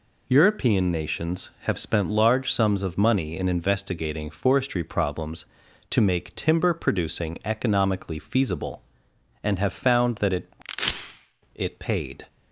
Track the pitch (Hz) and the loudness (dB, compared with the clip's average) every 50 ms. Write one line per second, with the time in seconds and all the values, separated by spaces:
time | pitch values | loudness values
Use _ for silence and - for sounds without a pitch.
0 | _ _ _ _ _ _ 123 139 170 208 214 214 - 123 104 95 92 90 85 80 | _ _ _ _ _ _ 4 6 6 4 2 2 0 2 2 4 2 2 0 -2
1 | 78 78 - - 87 85 90 90 - - _ _ - - 98 - - - - 104 | -2 -4 -6 -4 -4 -4 -4 -6 -8 -16 _ _ -4 -4 -2 -2 -2 0 0 0
2 | 95 80 107 107 110 113 127 135 135 - - - 113 107 104 92 98 92 85 - | 0 0 2 2 4 4 2 2 -2 -4 0 2 2 2 2 0 -2 -2 0 2
3 | 104 113 117 95 80 78 82 95 90 92 87 87 82 95 98 95 - - 95 78 | 2 4 2 2 -2 -4 -4 -2 0 0 0 0 2 0 -2 -2 -2 -6 -4 -4
4 | 80 78 76 78 76 76 - - - 131 135 139 - - - 90 80 - - 87 | -2 -4 -4 -4 -6 -8 -10 0 2 2 2 2 0 -2 -4 -4 -4 -2 0 0
5 | 80 73 73 80 78 78 80 - - _ _ _ _ _ _ _ _ _ - 127 | 0 0 -2 -4 -6 -6 -6 -8 -10 _ _ _ _ _ _ _ _ _ 2 4
6 | 107 98 90 87 - - _ - - - 160 165 165 180 165 - - 139 107 92 | 4 4 2 0 -2 -6 _ -2 0 2 2 2 2 0 0 0 -2 0 0 0
7 | 82 78 - - 85 80 82 - - 107 107 - - 113 101 98 98 98 95 90 | -2 -2 -2 -4 -4 -4 -6 -6 -4 -6 -4 -2 0 0 2 2 2 2 0 -2
8 | - - 80 78 - - - 131 135 117 90 73 76 71 78 - _ _ _ _ | -4 -8 -8 -8 -8 -2 0 0 0 0 -2 -4 -4 -8 -8 -10 _ _ _ _
9 | _ _ _ _ _ _ _ _ - 107 98 87 101 101 - - - 127 123 120 | _ _ _ _ _ _ _ _ -2 -2 0 0 0 -2 -2 0 0 2 2 4
10 | 123 123 113 - 104 95 92 87 - _ - _ - - - - - - - - | 2 0 0 0 0 0 0 -2 -4 _ -20 _ -16 -12 -8 -4 -4 -4 -4 -4
11 | - - - - _ _ _ _ _ _ _ - 95 87 - _ - - 90 85 | -12 -16 -20 -20 _ _ _ _ _ _ _ -4 -4 -4 -4 _ -4 -2 -2 -2
12 | 76 65 69 71 - _ _ _ _ _ | -2 -6 -10 -14 -18 _ _ _ _ _